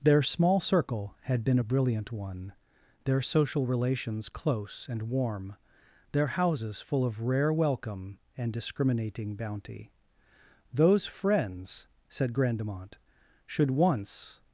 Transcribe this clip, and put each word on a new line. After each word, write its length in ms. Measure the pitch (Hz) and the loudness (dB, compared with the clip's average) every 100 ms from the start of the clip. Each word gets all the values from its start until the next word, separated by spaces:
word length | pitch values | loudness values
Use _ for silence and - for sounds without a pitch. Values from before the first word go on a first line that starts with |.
Their 200 | 147 147 | 6 4
small 360 | 135 - 170 196 | 4 2 2 2
circle 560 | - 185 - 113 101 - | 2 0 2 -6 -8 -10
had 220 | - 127 | -2 0
been 160 | 113 127 | 2 2
a 40 | |
brilliant 480 | 110 131 127 110 101 | 2 2 2 0 -4
one; 440 | 113 98 92 95 - _ _ _ _ | -8 -6 -8 -10 -14 _ _ _ _
their 180 | - 135 | -2 0
social 440 | - 156 143 147 | 2 2 2 0
relations 640 | 127 123 123 131 - 110 - | 0 0 0 -2 -2 -6 -6
close 580 | - 160 113 101 - - | -4 -2 -2 -4 -12 -8
and 140 | 117 | -6
warm; 540 | 113 131 123 104 95 - _ _ _ _ _ | -2 -2 -2 -4 -8 -14 _ _ _ _ _
their 140 | 143 143 | -2 0
houses 520 | 180 180 147 110 104 | 2 0 0 -4 -8
full 240 | - 139 | -2 0
of 200 | 127 107 | 0 0
rare 280 | 117 131 151 | 0 2 2
welcome 680 | 156 156 127 120 98 95 98 _ - | 2 2 0 -4 -6 -8 -12 _ -6
and 160 | 117 | -4
discriminating 840 | 113 - - 131 120 110 110 104 | -4 -6 0 2 2 -2 -6 -8
bounty. 560 | 104 110 104 - 107 110 _ _ _ _ _ - _ _ | -6 -6 -6 -10 -14 -16 _ _ _ _ _ -20 _ _
Those 320 | 120 165 202 | 4 6 6
friends, 840 | - - 196 202 107 92 92 - - _ _ | 2 -2 2 2 0 -6 -10 -14 -18 _ _
said 240 | - 131 | -2 0
Grandemont, 600 | 117 127 113 107 95 92 - _ _ _ _ | 2 0 0 -4 -6 -12 -18 _ _ _ _
should 260 | - - 143 | -8 2 2
once 680 | 131 180 123 98 - - - _ | 4 4 2 -4 -10 -12 -18 _